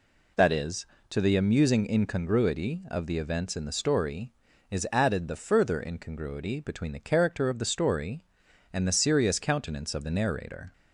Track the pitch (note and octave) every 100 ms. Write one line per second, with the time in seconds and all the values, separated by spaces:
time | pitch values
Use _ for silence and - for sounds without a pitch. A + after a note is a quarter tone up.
0 | _ _ _ - F2+ D#2 D2 F#2 - _
1 | _ A2 G2 G2 G2 A#2+ D3 A#2+ G#2 A2
2 | G#2 F#2 E2+ A2+ G#2 D#2 G2 E3+ F#3+ F2+
3 | E2 E2 D#2 E2+ F#2 F2 D2 - D3 C3+
4 | D#2 D#2 B2 _ _ _ _ F#2+ - A#2+
5 | C3+ G2 D#2+ D#2 - A3 C#3 D#2+ D#2+ E2
6 | - D2+ D2+ C#2+ E2+ C#3+ - - E2 C#2
7 | - D#3 F3 - C3 A#2+ A2 - D#3+ E2
8 | D#2+ D3+ _ _ _ _ _ F2+ F#2 F#2
9 | D3 D3+ A2 E2+ - D3 G#2+ D2 D2 D2+
10 | D2 F2+ G#2+ D2+ G1+ G1+ - _ _